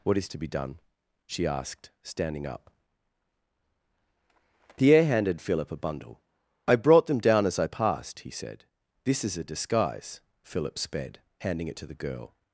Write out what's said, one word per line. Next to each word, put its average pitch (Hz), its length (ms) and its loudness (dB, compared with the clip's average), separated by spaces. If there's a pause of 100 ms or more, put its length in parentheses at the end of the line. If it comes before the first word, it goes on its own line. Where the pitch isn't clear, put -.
"What 101 140 2
is 95 120 -4
to - 100 -14
be 76 100 -8
done?" 67 320 -8 (480)
she - 180 -4
asked, 69 460 -6 (120)
standing 76 440 -6
up. - 240 -12 (2000)
Pierre 151 280 8
handed 104 360 0
Philip 78 300 -2
a 78 60 -8
bundle. 65 440 -8 (460)
"I 123 80 6
brought 151 320 6
them 139 120 0
down 110 260 4
as 92 140 0
I 82 80 2
passed," 80 540 -4
he - 120 -16
said. - 340 -14 (380)
"This 135 220 -2
is 92 120 -4
a 82 60 -8
disguise," 76 760 -4 (220)
Philip - 360 -6
sped, - 400 -8 (220)
handing 85 260 -4
it - 100 -10
to - 100 -14
the 71 80 -14
girl. 65 400 -10 (180)